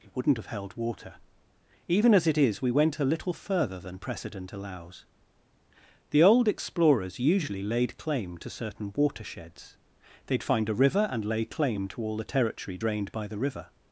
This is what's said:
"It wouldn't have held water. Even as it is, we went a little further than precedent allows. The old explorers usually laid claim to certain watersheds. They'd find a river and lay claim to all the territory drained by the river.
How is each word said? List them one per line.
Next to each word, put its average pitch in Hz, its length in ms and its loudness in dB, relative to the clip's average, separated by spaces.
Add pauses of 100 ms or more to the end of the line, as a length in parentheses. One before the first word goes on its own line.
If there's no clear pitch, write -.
"It - 140 -10
wouldn't 131 220 2
have 98 80 -8
held 98 320 -8
water. 117 380 -6 (680)
Even 214 280 6
as 170 120 6
it 151 120 2
is, 120 240 4
we 123 100 2
went 147 280 2
a 143 40 2
little 165 300 0
further 131 440 -2
than 92 200 -10
precedent 101 560 -8
allows. 92 500 -10 (1040)
The 151 120 4
old 226 260 6
explorers 139 720 0
usually 139 420 0
laid 120 360 -2
claim 101 400 -4
to - 120 -10
certain 104 460 -8
watersheds. 104 800 -4 (500)
They'd 127 180 -2
find 110 260 2
a 104 100 -2
river 156 320 4
and 113 140 -4
lay 110 180 0
claim 110 460 -2
to - 120 -8
all 107 140 -4
the 107 80 -4
territory 110 540 -2
drained 107 360 -2
by 110 140 -6
the 104 120 -8
river. 113 340 -6 (200)